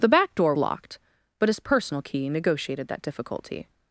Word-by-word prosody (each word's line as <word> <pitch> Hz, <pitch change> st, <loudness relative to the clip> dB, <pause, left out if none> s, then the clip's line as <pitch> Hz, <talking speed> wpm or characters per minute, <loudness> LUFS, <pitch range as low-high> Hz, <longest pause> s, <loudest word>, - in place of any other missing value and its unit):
The 230 Hz, -, +7 dB
back 365 Hz, -, +7 dB
door 160 Hz, -6 st, +4 dB
locked, 140 Hz, -, -2 dB, 0.4 s
but 215 Hz, -, +4 dB
his 220 Hz, -1 st, +1 dB
personal 235 Hz, -, +1 dB
key 140 Hz, 0 st, -4 dB
negotiated 145 Hz, -4 st, -1 dB
that -, -, -6 dB
difficulty. -, -, -8 dB
160 Hz, 170 wpm, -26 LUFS, 140-220 Hz, 0.4 s, The